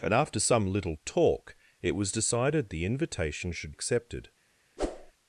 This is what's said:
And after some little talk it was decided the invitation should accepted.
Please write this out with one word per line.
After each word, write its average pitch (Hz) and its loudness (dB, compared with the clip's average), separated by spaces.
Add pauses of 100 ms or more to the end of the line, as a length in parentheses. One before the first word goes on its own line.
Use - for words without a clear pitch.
And 85 2
after 127 2
some 101 4
little 90 -2
talk - 2 (260)
it 85 0
was 98 0
decided 123 0
the 80 -2
invitation 92 -2
should 78 -10
accepted. - -4 (1000)